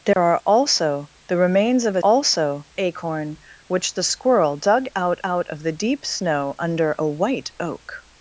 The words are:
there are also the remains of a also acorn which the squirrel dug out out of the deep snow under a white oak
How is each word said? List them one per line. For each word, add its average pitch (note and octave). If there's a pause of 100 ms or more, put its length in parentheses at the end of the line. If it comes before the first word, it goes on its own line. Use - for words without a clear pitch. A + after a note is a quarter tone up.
there F#3+
are E3+
also E3 (180)
the F3+
remains G3+
of G3+
a F#3
also E3+ (120)
acorn D#3+ (320)
which F3+
the F#3
squirrel F3
dug A3+
out F3+
out F3+
of D3+
the E3
deep A3+
snow C#3+
under E3
a D#3
white E3+
oak - (160)